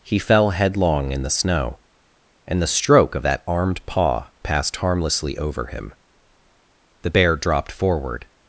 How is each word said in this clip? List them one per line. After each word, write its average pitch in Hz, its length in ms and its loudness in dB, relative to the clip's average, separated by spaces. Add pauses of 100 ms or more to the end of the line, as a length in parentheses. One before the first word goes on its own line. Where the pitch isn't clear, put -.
He - 180 -2
fell 107 320 4
headlong 90 600 0
in 67 100 -2
the 65 80 -6
snow, 73 480 -2 (720)
and 90 140 0
the 85 60 0
stroke - 480 4
of 65 80 -4
that 67 240 0
armed 87 380 -2
paw 69 460 -2 (120)
passed - 340 -2
harmlessly 85 640 -2
over 71 280 -4
him. - 280 -12 (1080)
"The 87 80 -4
bear 85 260 4
dropped 78 360 -2
forward 71 560 -2 (200)